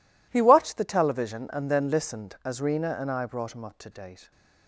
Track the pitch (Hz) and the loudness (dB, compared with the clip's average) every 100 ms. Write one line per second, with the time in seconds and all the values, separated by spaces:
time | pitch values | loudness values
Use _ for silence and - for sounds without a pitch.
0 | _ _ _ 240 233 302 - - - 190 | _ _ _ 4 8 8 8 -8 -2 2
1 | 151 131 113 113 131 143 139 143 139 156 | 2 0 -4 -6 -8 -6 -2 0 2 -2
2 | - 110 101 - 131 123 143 151 165 107 | -2 -12 -14 -12 -10 -4 -4 -2 -4 -6
3 | 139 127 123 123 113 120 110 - 107 104 | -6 -6 -6 -6 -8 -10 -14 -16 -20 -16
4 | 95 92 - _ _ _ | -18 -18 -20 _ _ _